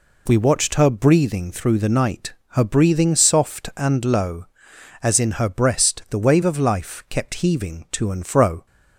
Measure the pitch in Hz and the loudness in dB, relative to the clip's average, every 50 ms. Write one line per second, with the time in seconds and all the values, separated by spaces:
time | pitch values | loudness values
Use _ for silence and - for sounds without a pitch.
0 | _ _ _ _ _ - 120 110 107 135 151 - - - - - 151 139 120 104 | _ _ _ _ _ 0 2 2 4 2 2 0 -2 -4 2 2 2 2 2 2
1 | - 143 160 170 147 107 104 95 87 90 - - - 123 113 107 104 107 113 131 | 4 4 4 4 2 0 -4 -6 -8 -8 -12 -4 0 0 0 2 2 0 0 0
2 | 131 113 87 - - - - _ _ _ - 131 120 104 - 139 156 170 165 147 | 0 -2 -4 -8 -12 -16 -18 _ _ _ -2 -2 -2 2 4 4 4 4 4 2
3 | 165 165 160 - - - - 156 143 - - - - - - - 139 139 139 127 | 2 2 2 2 2 2 2 2 0 0 -8 -14 -16 -14 -8 -4 -2 0 0 0
4 | 113 123 123 104 95 90 85 85 85 _ _ _ _ - - - - - - - | 0 0 0 0 0 -4 -6 -10 -14 _ _ _ _ -20 -20 -20 -20 -20 -16 -4
5 | - 117 107 - 120 113 78 - 120 104 - - 123 131 - - - - - - | -2 0 0 2 0 0 -2 -2 -4 -4 0 0 0 0 2 0 -2 -2 -2 -6
6 | - _ - 104 104 131 147 175 170 180 151 143 139 123 104 92 85 - - - | -12 _ -6 0 2 2 2 4 2 0 -2 0 -2 0 -2 -2 -6 -10 -16 -20
7 | _ _ - 135 - _ - - - 180 170 123 101 85 80 82 85 _ - - | _ _ -6 -6 -6 _ -8 -2 -2 -2 -2 -2 -4 -8 -10 -12 -12 _ -8 -6
8 | 117 101 95 92 87 - - 139 120 92 82 85 _ _ _ _ _ _ _ | -4 -4 -4 -6 -8 -2 2 2 2 2 0 -8 _ _ _ _ _ _ _